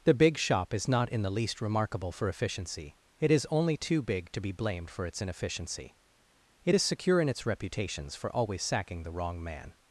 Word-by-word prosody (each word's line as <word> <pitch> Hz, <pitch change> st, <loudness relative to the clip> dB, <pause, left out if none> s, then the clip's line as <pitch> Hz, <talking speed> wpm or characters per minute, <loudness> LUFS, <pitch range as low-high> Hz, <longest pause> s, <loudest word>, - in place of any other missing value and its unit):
The 160 Hz, -, +9 dB
big 160 Hz, -2 st, +7 dB
shop 90 Hz, +2 st, +2 dB
is 100 Hz, -4 st, -1 dB
not 120 Hz, -2 st, +3 dB
in 120 Hz, -3 st, -1 dB
the 95 Hz, -, -1 dB
least 110 Hz, +2 st, -2 dB
remarkable 105 Hz, -4 st, -1 dB
for -, -, -2 dB
efficiency; 80 Hz, -5 st, -4 dB, 0.2 s
it 155 Hz, -2 st, +3 dB
is 155 Hz, -4 st, +6 dB
only 155 Hz, 0 st, +3 dB
too 160 Hz, +1 st, +1 dB
big 90 Hz, -9 st, -3 dB
to -, -, -5 dB
be 100 Hz, -1 st, -4 dB
blamed 90 Hz, -3 st, -4 dB
for 95 Hz, -, -6 dB
its 85 Hz, -, -6 dB
inefficiency. 95 Hz, -4 st, -5 dB, 0.7 s
It 175 Hz, +3 st, +6 dB
is 200 Hz, -, +7 dB
secure 180 Hz, +1 st, +4 dB
in 155 Hz, -4 st, +4 dB
its 125 Hz, -, -4 dB
reputations 70 Hz, -1 st, -4 dB
for -, -, -5 dB
always 105 Hz, -7 st, -1 dB
sacking 85 Hz, -1 st, -1 dB
the 80 Hz, -, -9 dB
wrong 85 Hz, 0 st, -5 dB
man. 80 Hz, -6 st, -10 dB
105 Hz, 205 wpm, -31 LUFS, 85-145 Hz, 0.7 s, The